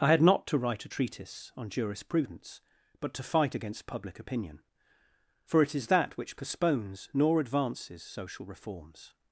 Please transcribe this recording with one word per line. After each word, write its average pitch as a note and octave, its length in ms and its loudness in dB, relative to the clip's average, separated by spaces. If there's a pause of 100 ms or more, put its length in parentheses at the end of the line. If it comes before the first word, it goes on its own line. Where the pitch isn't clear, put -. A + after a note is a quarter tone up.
I C#3 40 4
had D3+ 140 8
not F3+ 260 6
to D3+ 100 0
write A#2+ 260 -2
a A#2 60 -14
treatise - 680 -6
on A2+ 120 -8
jurisprudence G#2+ 920 -4 (400)
but C#3 140 -4
to C3+ 80 -8
fight D3+ 340 2
against G#2+ 320 -8
public G2 320 -8
opinion; F#2 400 -6 (840)
for D#3 200 4
it C#3+ 100 0
is C3 140 -4
that F3+ 280 2
which - 220 -8
postpones A#2 760 -2
nor D#3 260 4
advances A#2+ 640 -2
social F#2+ 420 -10
reforms. F2+ 680 -12 (160)